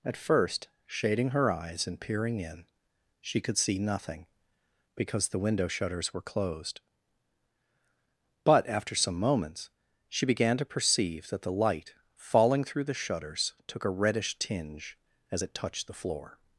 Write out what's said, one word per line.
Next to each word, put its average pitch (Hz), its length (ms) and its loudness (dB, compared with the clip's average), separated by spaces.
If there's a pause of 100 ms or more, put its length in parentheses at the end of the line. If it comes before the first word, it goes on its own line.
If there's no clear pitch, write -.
At 127 140 -2
first, - 500 2 (200)
shading 117 440 0
her 135 200 4
eyes 82 360 -4
and 87 120 -8
peering 113 400 -2
in, 82 260 -8 (560)
she - 200 -2
could 110 160 -2
see 95 220 0
nothing, 95 480 -2 (680)
because 104 340 -2
the 95 140 -2
window 101 240 2
shutters 87 460 -4
were 90 80 -6
closed. 85 600 -4 (1600)
But 147 240 8
after 104 260 -4
some 90 240 0
moments 98 500 0 (420)
she - 140 -2
began 120 320 4
to 139 80 -4
perceive - 600 0
that 98 160 -8
the 92 100 -2
light, 98 400 0 (220)
falling 127 500 4
through 143 200 -4
the 143 100 -4
shutters, 78 580 -4 (140)
took - 180 -8
a 101 60 2
reddish 104 500 2
tinge 76 580 -6 (340)
as 87 120 -2
it - 140 -8
touched - 320 -6
the - 80 -14
floor. 73 440 -8 (200)